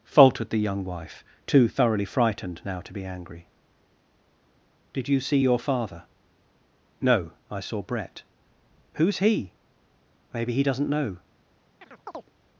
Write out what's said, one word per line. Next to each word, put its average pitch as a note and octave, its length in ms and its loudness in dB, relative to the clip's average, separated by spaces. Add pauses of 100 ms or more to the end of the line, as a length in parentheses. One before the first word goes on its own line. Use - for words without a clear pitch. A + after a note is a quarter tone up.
faltered C3 460 6
the A2+ 80 -2
young G2+ 260 -2
wife, F2 400 -10 (240)
too C3 200 6
thoroughly A2 380 2
frightened G#2 600 -2
now F#2 160 -6
to - 120 -16
be F#2+ 120 -8
angry. F2+ 420 -12 (1500)
"Did B2+ 140 -6
you C3+ 120 2
see C#3 200 0
your B2+ 220 2
father?" A#2 440 -4 (960)
"No; G#2+ 320 2 (180)
I G2+ 100 -6
saw G2+ 220 -6
Brett." A2 420 -8 (680)
"Who's F#3 240 0
he? F#3+ 340 0 (800)
Maybe A#2 200 -4
he B2+ 100 2
doesn't C#3 280 0
know." C3+ 300 -4 (1400)